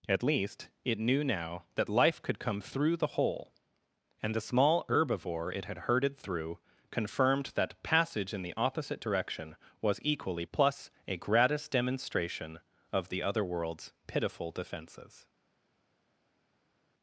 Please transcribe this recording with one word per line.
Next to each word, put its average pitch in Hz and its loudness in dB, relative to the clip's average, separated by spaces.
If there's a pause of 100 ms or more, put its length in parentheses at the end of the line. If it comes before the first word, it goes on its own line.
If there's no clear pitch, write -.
At 95 4
least, 120 0 (140)
it 113 0
knew 127 2
now 87 -2 (120)
that 101 0
life 127 4
could - -2
come 104 -2
through 151 0
the 165 -2
hole, 113 -2 (680)
and 110 -2
the 110 2
small 143 2
herbivore 95 0
it 95 -6
had - -6
herded 131 2
through 85 -4 (300)
confirmed 135 2
that - 0
passage 160 0
in 98 -4
the 87 -4
opposite 131 -2
direction 90 -2 (240)
was 104 0
equally 90 -2
plus - 2 (180)
a 95 -2
gratis 123 2
demonstration 92 -2 (340)
of 92 0
the 90 -4
other 101 0
world's 85 -4 (120)
pitiful 98 -4
defenses. - -10 (1800)